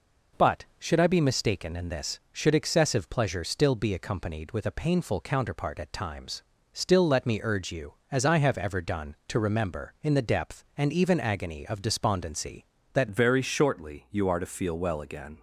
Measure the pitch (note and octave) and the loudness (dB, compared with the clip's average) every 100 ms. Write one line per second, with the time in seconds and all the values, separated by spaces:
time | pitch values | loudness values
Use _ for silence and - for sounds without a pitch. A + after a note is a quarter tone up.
0 | _ _ _ _ C3 F2+ - _ - D#3+ | _ _ _ _ 4 4 -10 _ 0 4
1 | E3+ F3+ C#3 - B2 G2 E2+ E2+ F2 E2+ | 6 6 4 2 0 -2 -4 -6 -6 -6
2 | - - _ - D#3 D3+ - E3+ D#3 A#2+ | -6 -10 _ 0 2 2 2 2 4 2
3 | - - G#2 F2 E2 - C#3+ A#2+ A2 F#2 | -2 -2 -2 -2 -6 2 2 4 0 -2
4 | - F#2+ F#2 D#2 D#2+ A2 G2+ - C#3+ F3+ | -4 -4 -4 -6 -6 -4 -4 -2 0 0
5 | - F2+ - C3+ G2+ - D#2+ D2 D#2 - | 0 -4 -2 -2 -2 -4 -6 -6 -10 -8
6 | E2+ C#2+ C2 - _ _ _ - - F#3 | -8 -8 -12 -14 _ _ _ -10 4 4
7 | E3+ C3 B2 G#2+ A2+ G2+ F2 E2+ C#2+ _ | 6 2 2 -2 0 -2 -4 -10 -12 _
8 | _ C3+ C#3 E3+ C#3 G#2+ F#2+ F#2 F2 E2+ | _ 0 2 4 2 0 -2 -4 -4 -6
9 | D2 - - B2 G#2+ G#2+ G2+ D2+ - _ | -6 -14 -4 0 2 2 0 -4 -12 _
10 | D3+ C#3 A2 F#2+ D#2 - _ - C#3+ E3 | 0 0 2 -2 -2 -12 _ -2 0 2
11 | F3+ F3 A#2 G2 F2+ D2+ - G#2 G#2+ - | 2 2 2 -2 -4 -8 -8 -4 -2 0
12 | A#2 F#2+ E2+ D#2 - - _ _ _ - | 0 0 -4 -8 -10 -12 _ _ _ -2
13 | A#2+ G2+ A#2+ C3 B2 - D3 G#2+ D#2 D2 | 0 2 4 4 0 2 2 2 -8 -14
14 | _ G2+ F#2+ F2 F#2 - F#2 E2 F2 D#2 | _ 0 2 2 -2 -4 -4 -2 -2 -2
15 | C#2+ D2+ C#2+ D#2 | -6 -12 -12 -14